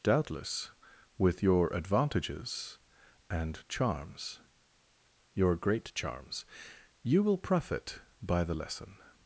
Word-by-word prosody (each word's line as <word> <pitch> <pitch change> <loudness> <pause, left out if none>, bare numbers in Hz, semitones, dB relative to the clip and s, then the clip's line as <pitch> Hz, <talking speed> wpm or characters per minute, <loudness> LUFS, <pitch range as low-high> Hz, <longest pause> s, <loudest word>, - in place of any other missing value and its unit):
Doubtless - - +1 0.5
with 90 0 +4
your 90 -3 +6
advantages 95 - 0 0.5
and 80 -2 -4
charms, - - -2 1.0
your 90 -2 +5
great 105 +6 0
charms, 65 +1 -4 0.6
you 160 +11 +6
will 205 -2 +4
profit 180 -3 -1 0.2
by 85 -1 +2
the 85 0 -2
lesson. 75 -3 -7
90 Hz, 95 wpm, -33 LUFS, 85-115 Hz, 1.0 s, your